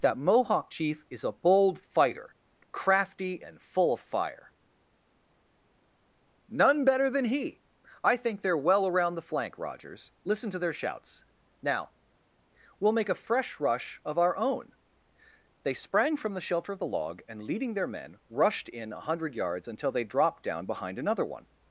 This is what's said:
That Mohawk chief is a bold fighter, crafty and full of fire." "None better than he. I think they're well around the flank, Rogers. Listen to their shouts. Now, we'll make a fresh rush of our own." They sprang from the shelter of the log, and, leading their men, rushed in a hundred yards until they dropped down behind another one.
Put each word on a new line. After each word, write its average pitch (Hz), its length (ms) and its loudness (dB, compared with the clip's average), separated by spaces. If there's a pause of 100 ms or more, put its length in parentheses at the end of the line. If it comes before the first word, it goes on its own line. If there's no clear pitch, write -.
That 120 160 2
Mohawk 190 540 2
chief 151 400 -4
is 127 160 -10
a 110 80 0
bold 190 440 4
fighter, - 560 0 (380)
crafty 190 720 0
and 160 180 -18
full 170 320 2
of 110 60 -2
fire." - 540 -6 (1900)
"None 262 380 4
better 269 240 4
than 254 160 0
he. 240 360 -4 (400)
I 214 140 4
think 226 260 -4
they're 165 240 0
well 190 220 4
around 175 280 0
the 165 140 -10
flank, 120 280 -4
Rogers. 71 560 -12 (100)
Listen 208 280 -2
to 180 80 -6
their 165 120 0
shouts. - 540 -8 (360)
Now, 120 300 -2 (880)
we'll 220 220 2
make 202 80 -2
a 175 60 0
fresh - 440 -2
rush 127 460 0
of 151 140 -2
our 175 180 4
own." 226 380 -4 (880)
They 135 100 0
sprang 269 460 0
from 202 160 -6
the 185 80 -4
shelter 170 280 -2
of 190 80 -8
the 180 80 -4
log, 87 400 -4
and, 107 160 -12
leading 220 300 -4
their 190 160 -2
men, 82 300 -12 (100)
rushed 151 400 2
in 110 240 -10
a 85 140 -10
hundred 160 280 -4
yards 92 320 -2
until 120 240 -4
they 120 140 -2
dropped 143 380 0
down 90 240 -4
behind 95 320 -6
another 185 260 -2
one. 64 220 -10 (240)